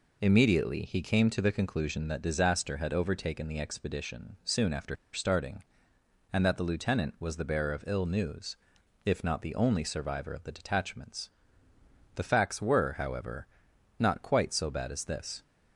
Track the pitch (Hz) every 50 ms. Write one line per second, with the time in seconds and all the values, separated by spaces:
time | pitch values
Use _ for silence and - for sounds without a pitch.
0 | _ _ _ _ 104 98 98 110 135 117 90 78 - - 71 78 - - - 92
1 | 85 - - 110 113 113 - - 98 104 98 - 98 - - 80 78 76 - 78
2 | 78 78 78 69 - 85 78 80 90 90 90 - - - 71 71 80 82 73 87
3 | 87 92 95 - - 85 78 - 82 78 78 76 76 - - - - 80 - 71
4 | - - - 60 - - 104 _ _ - - - 113 90 76 69 - - 69 -
5 | _ _ - - - 101 92 87 67 67 - - - _ _ _ _ _ _ _
6 | _ _ _ _ _ _ - 95 92 95 90 - 90 85 82 78 - - 131 123
7 | 82 69 - _ 82 82 78 85 80 80 78 76 76 73 73 73 - - 101 98
8 | 92 85 87 107 95 76 73 80 - - - _ _ _ _ _ _ _ _ _
9 | _ 101 90 - - 85 78 - - 82 - - 113 131 113 82 76 - - 78
10 | 69 69 71 69 71 - 67 - - - 76 - - - 101 95 92 - - 120
11 | - - - - - - _ _ _ _ _ _ _ _ _ _ - _ - _
12 | - _ _ - - - - 117 101 - - - 101 107 143 123 78 67 69 -
13 | 71 67 64 62 58 60 58 - - _ _ _ _ _ _ _ _ _ _ _
14 | - 101 - - - - 139 127 92 - - - 80 76 67 67 64 64 71 -
15 | - - 80 - - - - - _ _ _ _ _ _ _